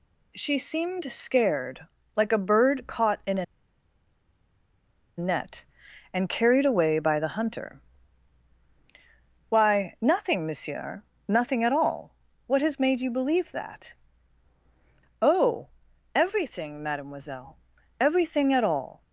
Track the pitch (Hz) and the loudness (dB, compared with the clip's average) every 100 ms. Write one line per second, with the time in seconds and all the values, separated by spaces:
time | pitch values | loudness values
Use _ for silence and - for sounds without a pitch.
0 | _ _ _ - - 277 - 320 339 370 | _ _ _ -8 -2 0 0 -2 -4 -6
1 | 285 - - 254 214 143 127 135 - _ | -2 0 2 2 2 0 -6 -12 -20 _
2 | _ - 214 220 185 214 262 277 - - | _ -2 2 0 4 4 4 2 -6 0
3 | 226 208 - 190 180 _ _ _ _ _ | 0 0 -4 -4 -6 _ _ _ _ _
4 | _ _ _ _ _ _ _ _ _ _ | _ _ _ _ _ _ _ _ _ _
5 | _ - 175 165 - - _ _ - - | _ -6 -2 -2 -4 -14 _ _ -20 -20
6 | _ 185 190 - 233 262 277 208 160 156 | _ -4 -4 2 4 4 4 2 2 2
7 | 156 151 151 196 226 - - - _ _ | 2 0 -2 -4 -4 -6 -12 -16 _ _
8 | _ _ _ _ _ _ _ _ - - | _ _ _ _ _ _ _ _ -20 -20
9 | _ _ _ _ _ 220 214 202 190 - | _ _ _ _ _ 2 4 2 -2 -2
10 | 233 370 - 202 156 151 - 139 131 160 | 0 0 0 -2 -2 -4 -4 -6 -8 -12
11 | _ _ - 220 240 247 233 285 302 73 | _ _ 0 0 0 0 0 2 0 -4
12 | 151 _ _ _ - 269 302 269 262 262 | -14 _ _ _ -2 0 0 0 0 0
13 | 254 240 262 339 339 - - - - - | -2 -2 0 -2 -2 -10 -10 -14 -18 -20
14 | _ _ _ _ _ _ _ _ _ _ | _ _ _ _ _ _ _ _ _ _
15 | _ _ 247 359 202 - - - _ _ | _ _ 4 4 2 0 -12 -20 _ _
16 | _ 262 359 415 311 - 151 147 151 143 | _ 0 0 0 -4 -6 -10 -8 -6 -6
17 | 139 139 139 131 131 - _ _ _ _ | -8 -12 -10 -12 -14 -20 _ _ _ _
18 | 277 349 330 302 277 269 208 147 - - | 2 2 0 0 2 4 2 0 -4 -18
19 | _ | _